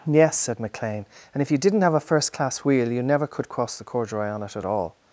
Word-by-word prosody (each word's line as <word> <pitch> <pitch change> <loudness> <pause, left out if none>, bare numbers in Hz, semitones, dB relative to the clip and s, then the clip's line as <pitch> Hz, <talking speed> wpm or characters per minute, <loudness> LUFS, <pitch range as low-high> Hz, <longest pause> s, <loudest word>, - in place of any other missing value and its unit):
"Yes," 155 +1 +6
said 120 -2 0
McLean; 105 -1 -6 0.3
"and 140 - -2
if 140 - -2
you 145 - +5
didn't 200 +8 +3
have 175 -3 +5
a 155 - +4
first 150 -1 +2
class 135 -3 -2
wheel, 130 -4 +2
you 125 +1 -1
never 145 +3 +2
could - - -7
cross 120 -2 -4
the - - -15
corduroy 110 -3 -3
on 105 0 -6
it 100 0 -11
at 105 -2 -7
all." 95 -5 -3
125 Hz, 260 wpm, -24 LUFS, 105-150 Hz, 0.3 s, Yes